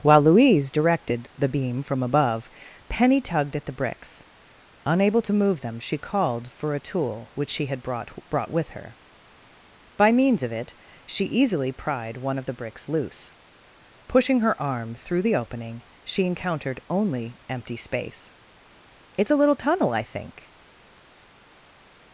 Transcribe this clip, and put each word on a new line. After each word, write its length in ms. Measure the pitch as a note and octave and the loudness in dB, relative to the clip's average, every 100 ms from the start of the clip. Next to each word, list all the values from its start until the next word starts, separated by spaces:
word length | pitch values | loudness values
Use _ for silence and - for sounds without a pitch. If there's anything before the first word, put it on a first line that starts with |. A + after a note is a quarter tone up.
While 200 | D3 D3+ | 8 8
Louise 500 | D3 F3 C#4 E3 C3+ | 8 8 8 6 2
directed 580 | D3+ D#3+ E3 - A#2+ A#2+ - | 0 2 0 -2 -6 -6 -2
the 120 | C#3 | -2
beam 320 | C#3 C3 B2 | 0 -2 -4
from 200 | C#3 C3 | -4 -2
above, 480 | B2 D3 C3 A2+ - - - - - | 2 2 2 -2 -8 -20 -20 -20 -10
Penny 320 | - B3 C4+ | 2 4 4
tugged 360 | - E3+ C#3+ C#3+ | 0 -2 -2 -4
at 100 | - | -8
the 80 | |
bricks. 500 | C3 B2 - - - - - - - - - C#3+ | -4 -4 -4 -8 -8 -10 -20 -20 -20 -20 -8 0
Unable 340 | E3+ G3+ A3+ | 2 4 2
to 140 | G#3+ | 2
move 260 | G#3 G3+ E3+ | 2 2 0
them, 180 | A#2+ A2+ | -4 -8
she 200 | - D3 | -6 -6
called 520 | - G3+ D#3+ A#2+ A#2+ | -2 0 0 -2 -8
for 240 | - D3+ | -8 -4
a 60 | C#3+ | -4
tool 520 | - F#3 B2+ A2 A2+ | -4 -4 -4 -4 -10
which 160 | - D3 | -6 -4
she 160 | - C#3 | -4 -4
had 160 | C3+ | -6
brought 280 | C3 A#2+ A2 - - | -6 -6 -8 -14 -4
brought 200 | D3 A2 | -4 -2
with 200 | E3 D3+ | -4 -4
her. 260 | - - - - - - - - - - - - - | -10 -16 -20 -20 -20 -20 -20 -20 -20 -20 -20 -20 2
By 140 | G#3 | 4
means 300 | A#3+ C4+ G#3+ | 6 4 2
of 120 | A#2+ | -2
it, 200 | A2+ B2 - - - - | -6 -8 -14 -20 -20 -8
she 200 | - G3 | -2 0
easily 480 | G#3+ C4+ E3+ C3 | 2 2 2 -2
pried 420 | C3+ - C3 A2+ A#2+ | -4 -6 -4 -6 -6
one 220 | C3+ C3+ | -4 -4
of 80 | B2+ | -6
the 80 | |
bricks 340 | A#2+ A#2 - - | -8 -10 -8 -4
loose. 460 | D#3 A2 - - - - - - - - - - | -2 -2 -6 -8 -10 -20 -20 -20 -20 -20 -20 2
Pushing 320 | B3+ - C4 | 2 4 2
her 200 | A3 - | 2 0
arm 360 | C#3+ B2 A2+ A#2 | -2 -4 -6 -10
through 260 | - F3 | -4 -2
the 140 | G#3 E3+ | 2 0
opening, 480 | A#2 A#2 A2+ A#2 - - | -2 -8 -10 -12 -16 -16
she 240 | - - F3+ | -4 -2 0
encountered 540 | F3 F#3 D#3 C#3 B2+ - | -2 -2 -4 -4 -8 -4
only 500 | F3+ G#3+ B2+ A#2 A#2+ - | -2 0 -2 -6 -12 -8
empty 260 | B2+ - | -8 -6
space. 580 | A#2 - B2 G#2+ - - - - - - - - - - - | -8 -4 -4 -4 -6 -8 -12 -20 -20 -20 -20 -20 -20 -10 -4
"It's 140 | G#3+ | 2
a 40 | |
little 200 | D4 D4 | 4 4
tunnel 380 | C#4 B3+ F#4 F#3 | 2 0 0 0
I 100 | A2+ | -2
think!" 480 | A2 G#2 - - - - - - - - - - - - - - - - - - - | -4 -10 -12 -16 -20 -20 -20 -20 -20 -20 -20 -20 -20 -20 -20 -20 -20 -20 -20 -20 -20